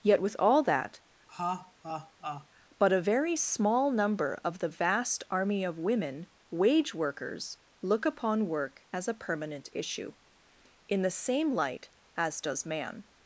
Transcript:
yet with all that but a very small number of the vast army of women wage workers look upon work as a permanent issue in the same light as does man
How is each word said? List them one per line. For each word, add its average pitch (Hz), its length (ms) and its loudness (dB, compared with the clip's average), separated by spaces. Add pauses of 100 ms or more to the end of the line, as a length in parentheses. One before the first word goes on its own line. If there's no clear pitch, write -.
yet 202 200 6
with 196 180 -2
all 254 240 6
that 147 360 0 (1800)
but 190 140 6
a 190 100 4
very 269 340 2
small 247 560 2
number 208 540 0
of 170 140 -2
the 170 100 -2
vast 190 640 -2
army 190 340 0
of 170 140 -4
women 165 480 -2 (240)
wage 247 440 4
workers - 640 -6 (240)
look 208 220 0
upon 220 420 0
work 151 460 -6
as 185 160 -2
a 226 60 -4
permanent 151 580 -6
issue - 420 -6 (760)
in 196 140 0
the 185 80 2
same 277 420 0
light 147 380 -2 (260)
as 165 240 -2
does 143 240 -4
man 156 420 -6 (180)